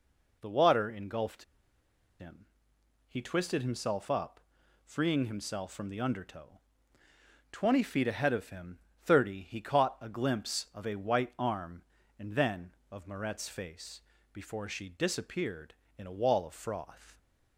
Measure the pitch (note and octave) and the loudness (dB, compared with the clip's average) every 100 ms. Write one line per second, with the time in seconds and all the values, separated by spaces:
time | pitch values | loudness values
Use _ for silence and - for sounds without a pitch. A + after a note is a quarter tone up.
0 | _ _ _ _ G#2+ A2+ E3+ B2 G#2+ G#2+ | _ _ _ _ -4 6 8 8 2 -4
1 | G2 A#2 G#2+ - - _ _ _ _ _ | -6 -2 -4 -6 -20 _ _ _ _ _
2 | _ _ E2+ D#2+ G2+ _ _ _ _ _ | _ _ -16 -16 -20 _ _ _ _ _
3 | _ B2+ A#2+ F3 F3+ D#3+ B2+ A#2+ A#2 G2+ | _ -8 -2 -2 0 -2 -2 -2 -2 -2
4 | - C3+ E2 - _ _ _ _ _ - | 0 -2 -2 -12 _ _ _ _ _ 0
5 | D#3+ D3+ A#2+ G#2+ - G#2 F#2 - G2+ G2 | 2 2 0 -4 -6 -6 -6 -8 -6 -2
6 | B2+ G2 - E2 D2 F#2 _ _ _ _ | -2 -2 -6 -16 -18 -20 _ _ _ _
7 | _ _ - - _ - G#3 C4+ - C3+ | _ _ -20 -20 _ 0 4 4 4 2
8 | A#2 G#2 C#3+ A#2 - F#2+ F2 F2 _ _ | 2 2 2 2 -2 -12 -12 -14 _ _
9 | - D#3 A2 F#2+ F2+ A2+ - C#3+ C3 - | 6 6 6 -4 -8 -10 2 4 4 0
10 | A2+ G#2+ C3+ A2+ - - - G#2+ G#2+ G2+ | -10 0 2 2 -2 -6 -6 -8 -6 -4
11 | G2 A#2+ B2+ - B2 G2+ E2+ F2 _ _ | 2 2 2 -2 0 0 -6 -12 _ _
12 | _ - G2+ G#2+ C3 F#2+ F2 _ _ G2+ | _ -12 -4 2 2 0 -12 _ _ -14
13 | F2+ G2 G#2+ G2+ - - F2+ D#2+ - - | -10 -6 -6 -4 -8 -8 -10 -12 -16 -16
14 | _ _ _ - - A2 G#2 - F#2+ F2 | _ _ _ -16 -8 -8 -6 -8 -10 -2
15 | F3+ F3+ A2 F3+ D3 E2 D#2 - _ - | -2 -2 -6 -4 -4 -6 -14 -20 _ -14
16 | F#2+ F#2+ B2 A2 E2 - - G2 D2 - | -12 0 4 4 0 -8 -6 -6 -8 -18
17 | - - _ _ _ | -20 -20 _ _ _